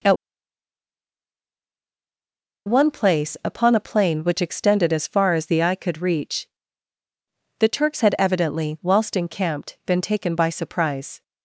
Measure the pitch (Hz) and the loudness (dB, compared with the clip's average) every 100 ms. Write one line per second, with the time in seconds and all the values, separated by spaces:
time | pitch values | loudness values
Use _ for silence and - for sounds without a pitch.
0 | - 185 _ _ _ _ _ _ _ _ | 2 0 _ _ _ _ _ _ _ _
1 | _ _ _ _ _ _ _ _ _ _ | _ _ _ _ _ _ _ _ _ _
2 | _ _ _ _ _ _ 202 240 302 - | _ _ _ _ _ _ 0 2 2 2
3 | 202 156 151 - 180 - 240 226 - 214 | 2 2 -2 -6 -8 2 4 4 2 0
4 | 185 156 165 170 170 - 208 208 170 160 | 2 0 -2 -2 -4 0 2 2 2 0
5 | - 202 196 165 - 160 170 185 180 156 | -2 0 2 0 0 0 0 -2 -4 -4
6 | 180 160 - - - _ _ _ _ _ | -2 -2 -4 -10 -10 _ _ _ _ _
7 | _ _ _ _ _ _ 226 - 302 - | _ _ _ _ _ _ -2 2 -2 2
8 | 214 - 190 180 160 160 156 156 180 202 | 0 2 0 0 0 -2 -4 -4 0 0
9 | 220 190 - - 180 147 - - - 180 | 0 -4 -4 -4 -4 -4 -10 -14 -2 -2
10 | - 208 175 165 165 - 160 - 156 139 | 0 -4 -2 0 -2 -2 -6 -2 -2 -4
11 | 135 - _ _ | -10 -18 _ _